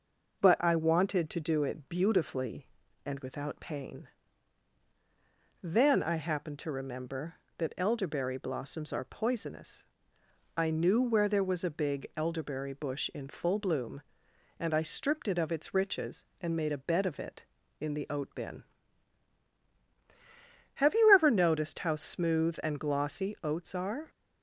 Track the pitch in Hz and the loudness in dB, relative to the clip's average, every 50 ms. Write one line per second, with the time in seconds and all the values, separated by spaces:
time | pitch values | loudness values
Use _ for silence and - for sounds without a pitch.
0 | _ _ _ _ _ _ _ _ - 190 170 - - 170 170 165 156 160 160 170 | _ _ _ _ _ _ _ _ 6 6 6 6 4 2 2 4 4 4 4 4
1 | 190 190 - 185 160 156 - 170 151 - 160 151 147 135 - - 135 _ 170 180 | 2 2 0 -2 -2 -2 -4 -4 -2 0 0 2 0 0 -2 -6 -8 _ -2 0
2 | 185 214 208 185 156 - - 135 131 113 92 147 - - - _ _ _ _ _ | 2 4 4 2 0 0 -4 -4 -4 -4 -6 -10 -14 -18 -20 _ _ _ _ _
3 | _ 139 139 139 - 131 - 147 143 147 - - - - 160 143 135 - - 135 | _ -6 -6 -6 -6 -8 -6 -6 -6 -6 -6 -8 -8 -8 -8 -8 -8 -10 -12 -14
4 | 160 - _ _ _ _ _ _ _ _ _ _ _ _ _ _ _ _ _ _ | -16 -18 _ _ _ _ _ _ _ _ _ _ _ _ _ _ _ _ _ _
5 | _ _ _ _ _ _ _ _ _ _ _ _ - 170 160 214 269 294 269 190 | _ _ _ _ _ _ _ _ _ _ _ _ -8 0 2 4 4 6 4 4
6 | 117 - 170 160 139 170 156 147 _ 151 147 143 - 165 139 135 135 135 123 127 | 2 0 -2 -2 -2 -2 -4 -4 _ -8 -10 -6 -6 -4 -4 -4 -4 -6 -6 -6
7 | 127 127 135 131 151 170 - _ _ _ _ - 170 - - - 180 202 240 220 | -6 -6 -6 -6 -6 -8 -10 _ _ _ _ -4 -4 -4 -2 -2 0 0 0 0
8 | 202 151 151 139 131 131 127 135 - 131 131 123 135 - - 165 151 - 143 123 | -2 -4 -2 -2 -2 -2 -4 -4 -4 -4 -4 -4 -6 -6 -6 -6 -6 -4 -4 -6
9 | 131 _ - - 214 240 254 220 - - - - - - - - - _ _ _ | -6 _ -6 -2 0 0 0 0 -2 -6 -8 -10 -10 -12 -12 -12 -14 _ _ _
10 | _ _ _ _ _ _ _ _ _ _ _ - 165 160 160 160 165 175 208 240 | _ _ _ _ _ _ _ _ _ _ _ -2 0 0 0 2 4 4 4 4
11 | 254 240 226 214 208 202 208 202 190 185 185 175 - 175 151 - 151 143 143 139 | 2 2 2 2 2 4 2 2 2 0 0 0 -2 -4 -2 0 0 0 0 -2
12 | 131 - _ 156 156 170 165 165 143 - 139 135 139 139 139 - 151 135 131 139 | -6 -8 _ -2 -2 -2 -2 -2 -4 -4 -4 -4 -4 -6 -6 -4 -4 -4 -4 -4
13 | - - - 156 135 135 - - - 170 190 220 208 190 165 135 120 113 139 139 | -6 -8 -6 -8 -10 -10 -10 -2 -2 0 0 0 0 0 0 0 -2 -6 -10 -12
14 | - _ _ _ _ _ _ _ _ _ _ _ 170 165 156 156 160 - - - | -14 _ _ _ _ _ _ _ _ _ _ _ -2 0 0 0 0 -2 -6 -2
15 | - 277 302 311 - 220 175 170 160 147 165 156 - - - 190 196 190 - - | 0 -2 -2 0 -2 -2 0 0 0 -2 -2 -4 -4 0 0 0 0 0 -4 -6
16 | 113 120 143 - - _ _ _ - 170 165 165 156 156 147 131 - - 170 180 | -6 -6 -8 -12 -16 _ _ _ -4 -2 -2 0 0 -2 -2 -2 -2 0 0 2
17 | 196 185 143 - - - - - - _ _ _ _ _ _ _ 160 156 147 151 | 2 0 -2 -4 -8 -8 -10 -16 -20 _ _ _ _ _ _ _ -4 -4 -2 -4
18 | 147 - 147 143 139 - _ 131 113 - - - - _ _ _ _ _ _ _ | -4 -4 -4 -4 -4 -6 _ -8 -6 -6 -8 -12 -16 _ _ _ _ _ _ _
19 | _ _ _ _ _ _ _ _ _ _ _ _ _ _ _ _ _ _ _ _ | _ _ _ _ _ _ _ _ _ _ _ _ _ _ _ _ _ _ _ _
20 | _ _ - _ - - - - - - - - _ _ _ - 277 302 302 453 | _ _ -20 _ -20 -20 -20 -20 -20 -20 -20 -20 _ _ _ 2 4 4 6 8
21 | 453 440 415 381 320 294 240 185 180 170 160 147 151 - - - - 175 156 151 | 10 10 10 10 8 6 6 6 4 4 4 2 0 -4 -6 -4 -2 -2 -2 -2
22 | - - - - 170 165 165 160 160 165 165 - - 156 147 139 - 147 143 143 | -4 -6 -4 0 0 2 2 2 2 0 -2 -2 -4 -4 -4 -2 -2 0 0 0
23 | 143 147 - - 190 202 - - - 147 156 170 165 - - 180 185 196 226 277 | 0 -2 -2 -4 -4 -4 -4 -4 -4 -4 -4 -4 -6 -6 -6 -4 -4 -4 -4 -6
24 | 320 - _ _ _ _ _ _ | -8 -12 _ _ _ _ _ _